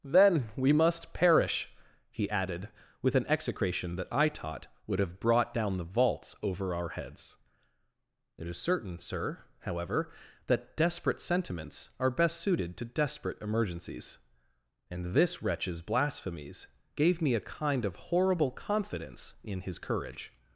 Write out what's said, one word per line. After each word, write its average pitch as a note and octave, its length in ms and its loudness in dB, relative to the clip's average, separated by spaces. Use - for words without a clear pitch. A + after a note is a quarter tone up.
','Then D#3 560 6
we C3+ 160 6
must D#3+ 400 2
perish,' D#3 580 4
he G2+ 200 -2
added, F#2 380 -2
with B2+ 100 2
an C3 140 2
execration F#2 720 -2
that F#2 140 -6
I D3 180 2
taught - 360 -6
would G2 100 0
have F#2 220 -2
brought A#2 340 2
down G#2 240 0
the F2+ 60 -4
vaults G2 580 0
over F#2+ 320 -2
our F2 160 -2
heads. - 480 -10
It E2 100 -8
is E2+ 100 -6
certain, A2 400 -2
Sir, G#2 420 -6
however, F#2 520 -2
that - 280 0
desperate - 440 0
sentiments F#2+ 720 -2
are C3 100 2
best D#3+ 320 0
suited G2+ 360 0
to A#2+ 80 -4
desperate - 560 -4
emergencies, F#2 760 -2
and F2+ 160 -4
this C3 380 2
wretch's F2 400 -2
blasphemies F#2 800 -2
gave E3+ 260 2
me C#3 140 4
a G#2+ 60 0
kind C#3 440 -2
of - 220 -6
horrible F3 420 2
confidence F2+ 960 -4
in G2 180 -4
his F2+ 160 -4
courage. C#2+ 560 -6